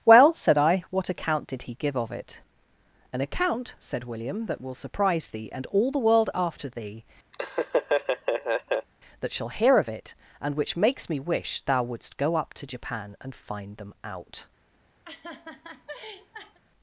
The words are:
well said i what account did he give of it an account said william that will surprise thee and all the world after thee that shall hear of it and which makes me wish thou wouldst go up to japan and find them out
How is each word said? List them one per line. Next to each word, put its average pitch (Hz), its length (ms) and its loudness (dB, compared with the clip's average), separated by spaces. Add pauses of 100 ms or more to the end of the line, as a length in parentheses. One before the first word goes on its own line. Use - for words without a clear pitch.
well 254 300 10
said 151 240 6
i 170 320 4
what 190 200 -2
account 156 360 -2
did - 180 -8
he 120 120 -8
give 143 200 -2
of 117 160 -2
it - 300 -10 (720)
an 127 80 -2
account 254 560 -2
said 123 280 -6
william 120 420 -6
that 175 120 -4
will 131 140 -8
surprise 170 540 0
thee 110 240 -8
and 131 160 -8
all 233 240 2
the 277 80 -2
world 226 340 4
after 175 360 -2
thee 110 340 -10 (2250)
that - 120 -4
shall 117 160 -4
hear 247 300 4
of 156 120 2
it 110 260 -10 (280)
and 147 140 -4
which 143 200 -2
makes 214 320 2
me 147 120 -2
wish 147 420 -4
thou 131 200 0
wouldst 123 360 -6
go 165 180 0
up - 180 -4
to - 120 -8
japan 104 560 -10
and 131 120 -10
find 104 440 -12
them 101 160 -14 (100)
out 92 420 -12 (2250)